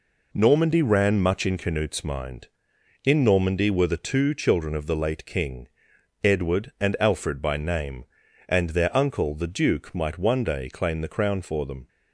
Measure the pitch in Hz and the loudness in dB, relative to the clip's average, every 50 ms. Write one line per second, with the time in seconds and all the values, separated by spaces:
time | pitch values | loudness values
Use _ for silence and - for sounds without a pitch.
0 | _ _ _ _ _ _ _ 95 104 120 143 156 165 165 156 170 151 113 104 98 | _ _ _ _ _ _ _ 4 6 6 6 6 4 2 2 2 2 4 4 4
1 | 101 101 107 101 92 92 95 - - 95 92 87 - 90 82 78 78 76 - - | 4 4 4 4 2 2 0 0 -2 -2 -2 -2 -2 -4 -2 -2 -4 -4 -6 -8
2 | - 78 69 67 65 65 64 58 - _ _ _ _ _ _ _ _ _ _ _ | -6 -6 -6 -6 -8 -10 -12 -16 -18 _ _ _ _ _ _ _ _ _ _ _
3 | _ - 147 156 131 113 98 95 92 95 95 92 101 107 98 90 90 82 82 80 | _ 2 2 4 6 6 6 6 4 2 0 0 0 0 2 2 2 2 0 -4
4 | - - - 131 139 143 151 - - 120 101 85 78 78 78 76 73 78 82 78 | -4 -4 -2 0 0 0 -2 -2 2 2 2 2 0 -4 -6 -6 -4 -2 -2 -2
5 | 78 78 80 - - - - 95 80 69 64 62 62 _ _ _ _ _ _ _ | -2 -2 -4 -6 -12 -6 -4 -4 -4 -4 -6 -12 -16 _ _ _ _ _ _ _
6 | _ _ _ _ - 101 101 92 90 82 87 101 107 - _ _ 101 98 98 - | _ _ _ _ 2 2 2 2 2 0 0 0 -2 -6 _ _ -2 -2 0 2
7 | 104 107 95 - - 82 71 69 76 76 73 73 76 82 87 80 73 69 65 64 | 2 2 2 0 -2 -6 -4 -2 -4 -4 -2 -2 -2 -2 -2 -4 -4 -6 -10 -12
8 | 64 _ _ _ _ _ _ _ _ - - 90 87 82 80 87 85 85 - 131 | -16 _ _ _ _ _ _ _ _ 0 0 0 0 0 0 0 0 2 2 0
9 | 143 143 - - 82 73 76 76 85 85 90 - 160 127 85 71 - - - 87 | 0 0 0 -2 -2 -2 -2 -4 -6 -6 -2 0 0 0 0 0 -4 -8 -6 -4
10 | 80 78 76 - 90 110 127 131 117 82 73 67 65 65 - - 95 85 80 80 | -4 -4 -4 -2 0 0 0 0 -2 -2 -4 -4 -6 -10 -8 -4 -4 -4 -2 -4
11 | 80 78 - - 104 101 101 95 87 - 80 76 71 67 69 67 67 _ _ _ | -6 -6 -2 -2 -2 0 -2 -4 -4 -4 -4 -4 -4 -6 -8 -12 -12 _ _ _
12 | _ _ | _ _